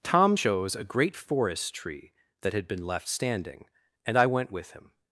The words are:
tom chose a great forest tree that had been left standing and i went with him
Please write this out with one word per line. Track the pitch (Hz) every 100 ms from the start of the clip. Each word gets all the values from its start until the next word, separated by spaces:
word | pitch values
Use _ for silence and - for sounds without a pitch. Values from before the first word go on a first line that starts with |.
tom | - 175 196
chose | 202 110 95 95
a | -
great | 98 123 147 -
forest | - 139 107 85 -
tree | - 85 73 - _ _ _
that | 98
had | 104 90
been | 95
left | 87 90 -
standing | - 127 110 76 - - _ _ _ -
and | 120
i | 127
went | 127 127
with | 92 82
him | - - _ _